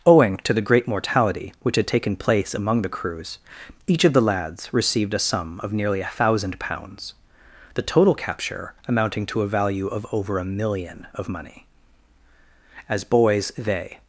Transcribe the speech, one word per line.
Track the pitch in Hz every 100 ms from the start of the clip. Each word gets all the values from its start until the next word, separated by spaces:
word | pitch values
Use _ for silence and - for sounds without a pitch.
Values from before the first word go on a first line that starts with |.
Owing | - 165 110 95
to | -
the | 113
great | 104 120 -
mortality | 101 - 135 107 90 - -
which | -
had | 113
taken | 104 120 -
place | 98 - 110 95
among | - 104 117
the | 95
crews, | - 90 82 85 - - - - -
each | - 165
of | 165
the | 131
lads | 110 95 82 80 -
received | 120 - 113 104
a | 104
sum | - 98 82 87
of | 101
nearly | 107 104 98
a | 90
thousand | - 113 110 95 87
pounds, | - - 95 98 - - _ _ - - -
the | -
total | - 156 196
capture | 156 - 87 - 95 92 - -
amounting | 117 107 107 101
to | 113
a | 104
value | 104 101 98 98
of | 107 -
over | 110 98 95
a |
million | 92 98 107 98 85 85 -
of | - 98
money. | 87 - - _ _ _ _ _ _ _ _ _ _ _ - -
As | 107
boys, | - 120 113 104 95 -
they | 107 92 - -